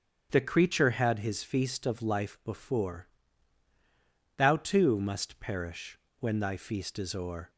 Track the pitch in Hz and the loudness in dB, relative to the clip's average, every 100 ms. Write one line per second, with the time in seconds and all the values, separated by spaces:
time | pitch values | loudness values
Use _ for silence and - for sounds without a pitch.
0 | _ _ _ 139 131 170 180 - 135 110 | _ _ _ 0 2 4 4 4 2 4
1 | 120 110 110 101 - 135 127 - 131 110 | 0 2 -4 -6 -2 -2 -2 -2 -4 -2
2 | 110 101 101 - - 104 - 123 95 85 | -2 -2 -2 -8 -10 -10 -4 -2 -2 -6
3 | - _ _ _ _ _ _ _ _ _ | -16 _ _ _ _ _ _ _ _ _
4 | _ _ _ - 139 156 - 196 165 104 | _ _ _ 2 4 4 2 4 4 4
5 | 98 98 - - - 95 85 85 - - | 0 -4 -8 -10 -8 -6 -6 -10 -16 -18
6 | _ _ 117 107 98 95 - 104 90 - | _ _ -2 0 -2 -4 -4 -6 -4 -6
7 | 90 98 90 85 87 | -6 -4 -6 -8 -10